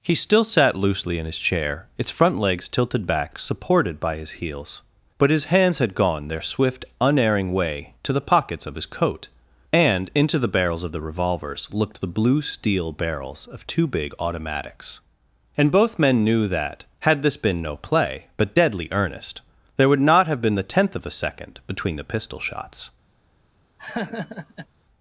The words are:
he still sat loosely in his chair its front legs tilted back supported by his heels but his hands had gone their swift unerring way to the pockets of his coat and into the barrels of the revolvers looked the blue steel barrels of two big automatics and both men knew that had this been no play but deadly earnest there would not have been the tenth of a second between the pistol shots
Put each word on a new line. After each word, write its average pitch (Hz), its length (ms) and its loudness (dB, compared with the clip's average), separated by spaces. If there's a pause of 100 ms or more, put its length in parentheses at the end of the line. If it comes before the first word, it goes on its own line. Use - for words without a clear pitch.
he 170 120 2
still 214 280 4
sat 147 320 4
loosely 95 440 0
in 80 80 -4
his 80 100 -6
chair 73 480 -2 (140)
its - 100 -2
front 165 300 2
legs 95 280 0
tilted 120 380 0
back 78 320 -2
supported 113 640 0
by 80 180 -2
his 78 140 -10
heels 73 500 -10 (380)
but 143 100 4
his 156 160 2
hands 185 320 4
had 110 160 0
gone 80 340 2
their 80 140 -4
swift - 440 -2 (140)
unerring 110 540 2
way 82 480 -2
to - 120 -4
the 135 140 -2
pockets - 380 0
of 73 80 -10
his 73 140 -8
coat - 400 -4 (440)
and 113 440 2
into 147 240 2
the 120 80 0
barrels 87 360 0
of 85 80 -6
the 80 100 -6
revolvers 80 720 -4
looked 104 300 -4
the 98 60 -4
blue 113 340 2
steel 95 500 -2
barrels 76 540 -6
of - 220 -16
two 165 180 0
big 78 320 -4
automatics 78 840 -8 (540)
and 147 160 4
both 214 280 2
men 131 240 4
knew 110 240 2
that 78 380 -4 (160)
had 156 200 2
this 143 160 0
been 90 240 0
no 78 160 -6
play 95 480 -2 (120)
but 104 180 -2
deadly 110 400 2
earnest 92 480 -4 (340)
there 135 140 4
would 139 120 4
not 160 280 6
have 139 120 -2
been 110 140 2
the 98 80 0
tenth 190 320 0
of 82 100 -6
a - 60 -6
second - 560 -6
between 95 300 -2
the 73 80 -8
pistol - 340 -6
shots - 520 -10 (2000)